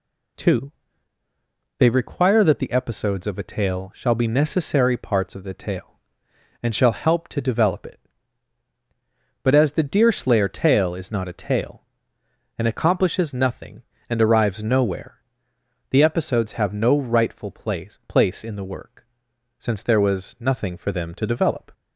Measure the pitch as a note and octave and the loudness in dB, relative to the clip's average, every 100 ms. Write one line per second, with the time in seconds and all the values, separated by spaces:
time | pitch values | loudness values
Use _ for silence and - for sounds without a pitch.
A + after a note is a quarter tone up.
0 | _ _ _ - - B2+ C#3 _ _ _ | _ _ _ -2 0 0 -2 _ _ _
1 | _ _ _ _ _ _ _ _ B2 B2 | _ _ _ _ _ _ _ _ 2 2
2 | - - F#3 A3 F3 C#3+ B2 B2 - A2 | -4 0 2 4 4 2 0 -2 -2 -4
3 | G#2+ G2 G2+ F#2 - - G2 F#2 F#2+ - | -2 -2 -4 -6 -8 -2 -2 -2 -6 -6
4 | B2 A#2 A#2 A#2+ D3+ F3+ - C#3+ B2+ B2 | -2 0 0 0 0 -2 0 0 2 -2
5 | - G2 F#2+ G2 F#2+ F#2 - F#2+ _ _ | -2 -2 -2 -8 -10 -8 -6 -6 _ _
6 | _ _ _ _ _ _ A#2 A2+ B2 - | _ _ _ _ _ _ -4 2 2 2
7 | D#3+ E3+ - - B2+ A#2 G#2 F2+ - - | -2 -2 -2 -4 -2 0 0 0 -12 -18
8 | _ _ _ _ _ _ _ _ _ _ | _ _ _ _ _ _ _ _ _ _
9 | _ _ _ _ C3 C#3+ D3+ - D3 G3 | _ _ _ _ 2 4 4 0 0 2
10 | A#3 - - A2+ G2 - D#3+ A#2+ F#2 F2+ | 2 2 2 2 2 0 2 2 2 -4
11 | F2+ G#2+ F#2 - - B2 - - _ _ | -6 -4 -4 -10 -4 -4 -4 -14 _ _
12 | _ _ _ _ _ - A2+ - D#3+ F#3 | _ _ _ _ _ -4 -4 0 -2 0
13 | F#3 - D#3 B2 C3 - - A2 _ _ | 0 0 -4 -2 -2 -4 -16 -18 _ _
14 | _ A#2 A2 A2 G#2+ G2+ G#2+ C3 A#2 E2+ | _ 0 4 4 2 0 -2 0 0 -4
15 | - _ _ _ _ _ _ _ _ C3 | -10 _ _ _ _ _ _ _ _ 2
16 | D#3 E3 - A#2+ A2+ - G#2 G#2 A2+ C#3+ | 4 0 -2 -2 -2 -4 -4 0 2 2
17 | B2+ A#2 A#2 - G#2 - - F2+ D#2+ _ | 2 0 0 -4 -12 -8 -6 -6 -8 _
18 | - C#3 G2+ - A2+ G2+ F#2+ F2 - _ | -2 2 2 -2 -10 -8 -8 -10 -12 _
19 | _ _ _ _ _ _ - G#2+ - A2 | _ _ _ _ _ _ -4 -4 2 2
20 | G2+ F#2+ - - B2 C3 F#2+ F2 - F2 | 2 0 -6 -6 -4 -2 -4 -4 -4 -4
21 | E2 E2+ G#2+ A#2+ F3+ - - _ _ | -6 -4 -4 0 0 -2 -14 _ _